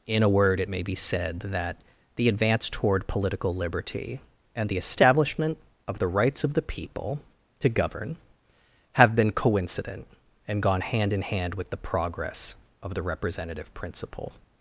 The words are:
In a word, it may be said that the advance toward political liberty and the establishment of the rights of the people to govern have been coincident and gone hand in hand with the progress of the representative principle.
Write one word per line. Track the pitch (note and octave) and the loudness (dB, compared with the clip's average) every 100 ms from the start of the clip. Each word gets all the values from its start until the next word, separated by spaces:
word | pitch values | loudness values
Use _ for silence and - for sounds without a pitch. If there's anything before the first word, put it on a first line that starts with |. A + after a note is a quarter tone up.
| - | 0
In | A2 | 2
a | G#2+ | 4
word, | G2 G2 F#2 | 6 4 2
it | F#2+ | -2
may | F#2 | -4
be | F2+ | -2
said | F#2 - F2 E2+ E2+ | 4 4 4 -4 -6
that | G2+ F#2+ F2 - - _ _ | -6 -4 -6 -8 -18 _ _
the | - A#2+ | 0 2
advance | G#2+ A2 A2 - | 2 0 2 -2
toward | - G#2+ F#2+ - | 0 0 0 0
political | G#2 G2 F#2 F#2+ | -2 -2 -2 -2
liberty | F2+ F2 F2+ - A2+ F#2+ B2+ - _ _ | -2 -4 -4 -6 -8 -8 -12 -14 _ _
and | - G#2+ | -6 -2
the | F#2 | 2
establishment | - - B2+ C#3 D3 - D#3+ D#3+ _ _ - | 2 6 6 6 2 0 -4 -4 _ _ -10
of | G2 | -2
the | F#2 | 0
rights | F#2+ B2 - | 2 2 2
of | D3 | 0
the | D3 | 0
people | - - E2 - G2 D3 - _ _ _ | -4 -10 -8 -8 -6 -8 -10 _ _ _
to | C#3+ | 0
govern | A2 E2 - - E3 _ _ _ _ _ _ _ | 2 -2 -4 -10 -10 _ _ _ _ _ _ _
have | - A#2 | 6 6
been | A2+ G#2+ | 6 2
coincident | - A#2+ G2+ F2+ - - G2+ - _ _ _ - | 2 2 2 0 -2 -2 -12 -16 _ _ _ -4
and | G#2 | 0
gone | G2+ F#2 | 2 0
hand | - A#2 G2+ | 0 0 0
in | G2 | -2
hand | - G2 F2+ | -2 -4 -4
with | F#2 F2+ | -6 -8
the | - | -10
progress | - F2+ E2+ E2+ D#2+ - - - _ _ | -4 -2 -2 -4 -4 -2 -4 -6 _ _
of | F2+ | -8
the | F#2 | -4
representative | F2 D#2+ F2 F2 E2+ E2 D#2 | -4 -4 -4 -4 -6 -10 -12
principle. | - F2 - - - - - _ _ | -10 -8 -8 -8 -10 -12 -14 _ _